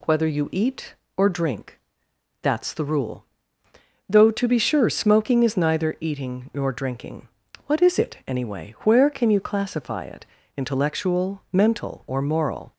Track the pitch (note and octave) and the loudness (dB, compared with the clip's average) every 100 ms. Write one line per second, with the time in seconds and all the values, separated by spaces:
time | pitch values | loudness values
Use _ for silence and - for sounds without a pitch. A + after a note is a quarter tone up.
0 | - D#3 D#3+ D3 C#3+ F3+ A#3+ - - - | 0 0 0 -2 -2 0 -2 -4 -18 -20
1 | _ - G3 F3 E3 G2+ - - _ _ | _ 0 0 2 -2 -4 -10 -20 _ _
2 | _ _ _ _ C#3+ A2+ - - C#3+ D3+ | _ _ _ _ -2 -2 -6 -6 -4 -2
3 | A#2 - _ _ _ _ _ _ _ _ | -4 -8 _ _ _ _ _ _ _ _
4 | - G#3+ A3 A3 A#3+ A#3+ - D4+ F#3+ - | 2 6 6 4 0 2 2 2 2 2
5 | G#3 G#3+ G#3+ A#3+ A#3 F#3+ E3 D#3+ D#3 - | 2 2 4 2 4 2 2 2 -2 -4
6 | E3 C#3 C3 B2 B2+ C#3+ C#3 B2 C3 A#2+ | -6 -4 -6 -8 -8 -4 -4 -2 -6 -6
7 | - A#2 - _ _ - - D#4 F4+ - | -12 -14 -18 _ _ -20 -4 2 4 2
8 | - - - B2+ A#2+ F#2+ E2 - G#3+ A#3+ | -2 -4 -6 -4 -4 -6 -10 -2 4 6
9 | C#4+ C#4+ A3+ G3+ - G3+ G3 D#3 - G#2 | 4 2 2 2 0 -4 -4 -6 -6 -8
10 | C#2 - - _ _ - C3 C3 D3 - | -8 -14 -20 _ _ -8 -4 0 -2 -2
11 | F#3 F3+ F#3 G3 _ F#3 A3 A3+ F#2+ - | -2 -2 -2 -6 _ 2 2 0 -6 -10
12 | - C3 C#3+ D#3+ D3 E2 - | -6 -4 -2 -2 -2 -4 -10